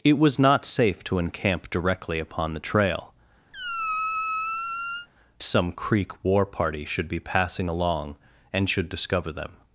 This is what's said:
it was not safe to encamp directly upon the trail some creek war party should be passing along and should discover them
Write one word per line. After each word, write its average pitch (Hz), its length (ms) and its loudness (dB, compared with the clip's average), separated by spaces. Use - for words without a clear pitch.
it 147 140 6
was 147 220 4
not 135 260 6
safe 107 400 4
to 92 140 0
encamp 87 500 0
directly 87 500 -2
upon 80 340 -4
the 78 60 -6
trail - 540 0
some 87 300 2
creek - 500 -2
war 95 220 4
party 78 400 -4
should 82 240 -6
be 87 100 -4
passing 92 500 -2
along 82 500 -2
and 98 160 0
should 87 200 -2
discover 87 440 -2
them 73 240 -12